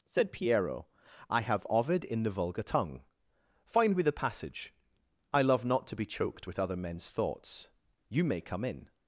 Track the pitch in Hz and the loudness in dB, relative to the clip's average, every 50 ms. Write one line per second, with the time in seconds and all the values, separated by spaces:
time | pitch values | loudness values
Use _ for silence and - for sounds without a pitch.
0 | _ - - - 233 196 - - 113 117 117 107 92 76 64 64 - _ _ _ | _ -2 0 0 0 0 -2 -2 2 4 4 4 2 0 -4 -6 -8 _ _ _
1 | _ - - - - _ - 117 110 120 110 101 - - 107 113 120 143 180 180 | _ -20 -20 -20 -6 _ 0 0 2 2 0 0 0 2 2 2 2 2 0 -2
2 | - - 117 113 110 110 95 98 87 87 90 - 104 - - 143 104 78 67 69 | 0 -2 -2 0 0 0 0 0 -2 -2 -2 -4 -4 0 0 0 0 0 -6 -12
3 | - _ _ _ _ _ _ _ _ _ _ _ _ - - 233 226 214 196 180 | -16 _ _ _ _ _ _ _ _ _ _ _ _ 0 2 4 4 4 4 4
4 | 165 151 147 - 143 123 - - - 71 - - - - _ _ _ _ _ _ | 2 2 2 2 -4 -2 -2 -4 -8 -6 -10 -12 -14 -14 _ _ _ _ _ _
5 | _ _ _ _ _ _ - 143 135 131 131 120 113 123 127 131 - - 113 101 | _ _ _ _ _ _ 2 4 6 6 4 4 4 2 0 0 0 -4 -4 -4
6 | 107 - - - 101 85 - - - 92 90 - 95 90 92 90 87 85 85 85 | -4 -4 -2 -2 -2 -2 -2 -6 -12 -6 -2 -2 -2 -2 -2 -4 -4 -4 -6 -6
7 | - - - - 107 80 - - - - - - - - _ _ _ _ _ _ | -8 -6 -2 -2 0 0 -2 -6 -8 -8 -8 -8 -8 -12 _ _ _ _ _ _
8 | _ _ 107 147 180 151 98 85 - - - 92 117 127 85 64 - - _ _ | _ _ 0 0 2 2 0 -2 -2 -6 -6 -4 -4 -4 -6 -8 -14 -20 _ _
9 | _ | _